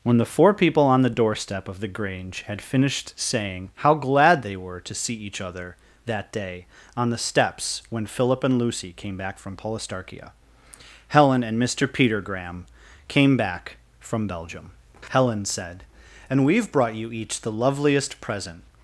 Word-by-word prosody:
When 120 0 +4
the 115 - +3
four 195 +7 +6
people 160 -6 +4
on 130 -1 +6
the 125 - +2
doorstep 105 -4 -1
of 95 +1 -11
the 110 - -4
Grange 95 -2 -8
had 105 -2 -8
finished 135 +3 0
saying 95 -6 -3
how 145 +1 +5
glad 145 +2 +5
they 100 -3 -8
were 90 -1 -11
to 90 - -11
see 120 - -2
each 105 -2 -9
other 90 -1 -11 0.3
that - - -5
day 90 -4 -8 0.3
on 120 0 0
the 115 - -3
steps - - 0
when 115 -2 -5
Philip 130 +4 0
and 130 -3 +2
Lucy 115 -7 -3
came 95 +3 -10
back 95 +1 -8
from 95 -2 -13
Polistarchia, 110 -3 -9 0.8
Helen 135 -4 +6
and 110 0 -3
Mister 125 +3 +1
Peter 125 -5 +2
Graham 90 -2 -9 0.4
came 140 -1 +5
back 110 - -4 0.2
from 110 -2 -4
Belgium 85 -3 -11 0.4
Helen 120 -6 +2
said: 90 -1 -5 0.5
'And 135 0 +3
we've 205 +8 +2
brought 120 -6 +2
you 115 +1 -8
each 110 -2 -6
the 115 - -5
loveliest 140 +4 +1
present. 90 -3 -8
110 Hz, 170 wpm, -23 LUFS, 95-130 Hz, 0.8 s, four